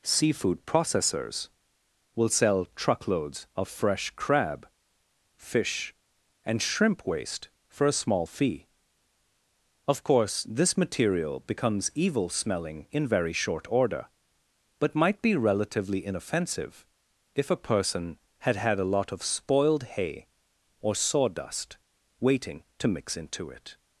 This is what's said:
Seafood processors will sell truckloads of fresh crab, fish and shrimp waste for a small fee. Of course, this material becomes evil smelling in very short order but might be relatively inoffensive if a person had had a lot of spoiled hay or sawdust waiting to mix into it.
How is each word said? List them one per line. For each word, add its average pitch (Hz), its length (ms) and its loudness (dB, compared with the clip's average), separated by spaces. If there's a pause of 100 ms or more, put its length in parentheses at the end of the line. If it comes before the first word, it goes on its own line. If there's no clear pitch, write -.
Seafood - 600 0
processors - 840 0 (640)
will 113 140 2
sell 98 360 4 (100)
truckloads 85 720 -2 (100)
of 95 120 -2
fresh - 420 -2
crab, 120 580 0 (680)
fish - 580 -2 (500)
and 113 160 -2
shrimp - 460 0
waste - 440 -6 (180)
for - 180 0
a 143 60 4
small 98 340 0
fee. 95 400 -2 (1200)
Of 143 160 0
course, 120 460 4
this 127 260 0
material 90 680 0
becomes 107 520 -2
evil 143 360 0
smelling 82 640 -4
in 147 160 -2
very 87 260 2
short 82 360 -2
order 110 380 0 (720)
but - 160 0
might 165 260 2
be 220 140 2
relatively 101 680 2
inoffensive 98 840 -4 (480)
if 143 160 0
a 175 120 0
person 90 540 0 (220)
had 123 160 2
had 104 240 0
a 95 120 0
lot 98 200 0
of 92 100 -8
spoiled 143 600 2
hay 92 420 -6 (560)
or 104 140 0
sawdust - 840 -2 (420)
waiting 123 440 0 (160)
to - 80 0
mix 87 280 -2
into 80 360 -10
it. - 240 -18 (240)